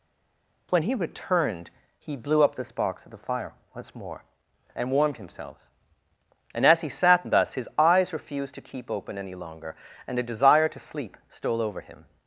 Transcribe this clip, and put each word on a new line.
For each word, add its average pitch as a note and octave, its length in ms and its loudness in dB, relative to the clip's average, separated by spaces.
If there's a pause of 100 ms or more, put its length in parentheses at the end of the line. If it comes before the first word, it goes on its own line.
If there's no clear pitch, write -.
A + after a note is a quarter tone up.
(680)
When E3 140 4
he A3 100 0
returned D3+ 760 -2 (260)
he - 180 -8
blew D3 280 4
up C#3+ 100 4
the B2+ 100 -6
sparks G2+ 400 -4
of - 80 -18
the G#2 60 -16
fire A2+ 360 -6 (200)
once - 200 -12
more, F#2+ 300 -10 (520)
and B2+ 160 -2
warmed D3 260 2
himself. D#2+ 400 -12 (960)
And B2 120 2
as E3 160 8
he C#3+ 80 -6
sat F3+ 400 2
thus G2 240 4
his A#2+ 240 -6
eyes F3 360 4
refused C#3 420 -6
to C3+ 60 -10
keep A#2+ 300 -10
open G2+ 260 -6
any G2 160 -6
longer, D#2+ 420 -10 (300)
and B2 140 -2
a B2 40 -2
desire C3+ 440 4
to C3+ 120 -6
sleep - 360 -8 (140)
stole A#2 320 -2
over G2+ 180 -2
him. - 280 -16 (180)